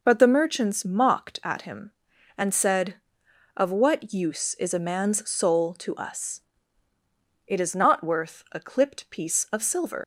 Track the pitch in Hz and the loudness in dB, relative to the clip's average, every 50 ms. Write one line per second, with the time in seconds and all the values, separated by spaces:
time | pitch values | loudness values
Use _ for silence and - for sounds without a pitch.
0 | _ 247 240 220 262 247 254 285 320 320 - - 233 202 202 - - 185 185 208 | _ 4 6 8 8 6 8 4 2 0 0 -2 -2 -2 -2 -4 -6 -4 0 2
1 | 262 247 175 - _ - _ - - 175 151 - - 175 120 104 - 208 _ _ | 4 4 4 0 _ -16 _ -10 -6 -6 -6 -6 -8 -12 -14 -14 -14 -18 _ _
2 | _ _ _ _ _ _ _ - 202 196 190 - - 202 190 190 185 196 - _ | _ _ _ _ _ _ _ -4 -2 -2 0 2 2 2 2 2 0 -2 -6 _
3 | _ _ _ _ _ _ _ _ _ _ _ - 190 180 185 202 247 285 320 - | _ _ _ _ _ _ _ _ _ _ _ -2 -2 0 4 4 4 4 4 2
4 | - - - 190 180 160 151 - - - - - - 175 185 175 170 175 180 185 | -2 -6 -4 -2 -2 -2 -2 -4 -6 -6 -4 -4 -4 -2 -2 -2 -2 -2 -2 -2
5 | 196 208 208 - - - - - - 175 165 170 170 165 180 - - - - - | 0 0 0 -2 -4 -4 -4 0 2 2 2 2 0 -2 -4 -8 -8 -8 -8 -8
6 | - - - - - - - - _ _ _ _ _ _ _ _ _ _ _ _ | -8 -10 -8 -10 -10 -10 -12 -12 _ _ _ _ _ _ _ _ _ _ _ _
7 | _ _ _ _ _ _ _ _ _ - 196 180 180 170 - 185 196 277 302 - | _ _ _ _ _ _ _ _ _ -6 -2 -2 -2 -2 0 2 4 4 4 2
8 | - 160 165 160 160 160 - - _ _ - 160 _ - - 254 277 277 - - | 0 -2 -2 -2 -4 -8 -14 -20 _ _ -14 -12 _ -6 0 2 0 2 0 -18
9 | - _ - - 160 165 - - - _ - 214 220 - - 359 330 202 - - | -18 _ -10 -8 -6 -4 -2 -4 -2 _ -6 -4 -4 -2 -2 -2 -4 -4 -6 -8
10 | - | -8